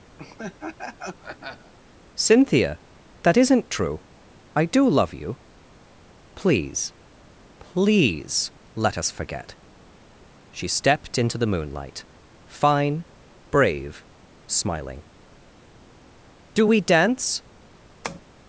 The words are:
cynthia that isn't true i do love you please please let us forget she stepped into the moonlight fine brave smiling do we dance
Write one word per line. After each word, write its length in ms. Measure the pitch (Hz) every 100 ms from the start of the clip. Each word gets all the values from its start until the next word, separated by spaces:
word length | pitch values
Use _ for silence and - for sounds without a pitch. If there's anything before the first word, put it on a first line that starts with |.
| - - - - 214 - 311 - 254 - - - - - - - - - - - -
cynthia 640 | - - 233 269 139 80 76 - - - -
that 140 | 175 180
isn't 320 | 254 254 -
true 320 | - 82 78 - - - - -
i 100 | 147
do 220 | 165 262 269
love 260 | 139 90
you 240 | - 73 127 - - - - - - - - -
please 580 | - 190 117 69 - - - - - - - - -
please 920 | - 180 202 214 127 78 - - - - -
let 220 | - 107 92
us 120 | 80
forget 440 | - 80 69 - - - - - - - - - - -
she 180 | - 87
stepped 500 | - 139 151 - -
into 200 | 117 120
the 100 | 113
moonlight 580 | 90 76 71 69 - - - - -
fine 600 | - - 147 143 143 151 170 - - - -
brave 560 | 147 113 71 71 - - - - - -
smiling 560 | - 101 80 67 67 - - - - - - - - - - - - - - -
do 140 | - 214
we 140 | 220
dance 640 | 180 165 196 254 - - - - - - - - - - - -